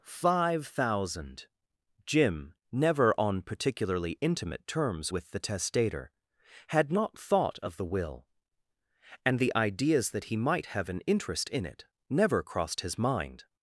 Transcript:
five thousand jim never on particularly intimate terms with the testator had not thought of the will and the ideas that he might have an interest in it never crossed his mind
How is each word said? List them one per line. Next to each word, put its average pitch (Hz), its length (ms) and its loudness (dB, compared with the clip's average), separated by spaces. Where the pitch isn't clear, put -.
five 170 640 0
thousand 95 800 -2
jim 85 500 2
never 139 460 4
on 101 240 2
particularly 92 800 -2
intimate 151 460 -2
terms 101 460 -2
with 90 200 -4
the 98 80 -6
testator 98 720 -2
had 151 220 2
not 208 260 0
thought 185 440 0
of 92 160 -6
the 98 80 -4
will 82 420 -4
and 127 140 2
the 127 160 2
ideas 113 560 2
that 104 140 -4
he 113 120 -4
might 143 300 0
have 98 220 -4
an 90 120 -4
interest - 480 -2
in 110 160 -2
it - 200 -10
never 139 340 2
crossed - 380 -4
his 87 160 -6
mind 95 480 -2